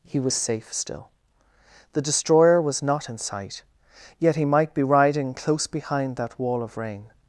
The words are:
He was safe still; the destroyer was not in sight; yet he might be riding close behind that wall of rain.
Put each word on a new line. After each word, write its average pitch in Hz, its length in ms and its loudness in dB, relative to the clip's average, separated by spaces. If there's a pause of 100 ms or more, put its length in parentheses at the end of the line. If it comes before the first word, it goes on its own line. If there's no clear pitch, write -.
He - 140 -4
was 127 140 -2
safe 113 400 -6
still; - 380 -10 (800)
the 156 80 0
destroyer 160 600 4
was 143 200 -4
not 143 280 -2
in 113 80 -12
sight; - 460 -10 (540)
yet 160 180 2
he 156 100 0
might 151 260 2
be 147 100 -2
riding 143 520 2
close 151 320 -2
behind 139 500 -4
that 120 220 -8
wall 123 240 -2
of 113 160 -10
rain. 110 320 -10 (200)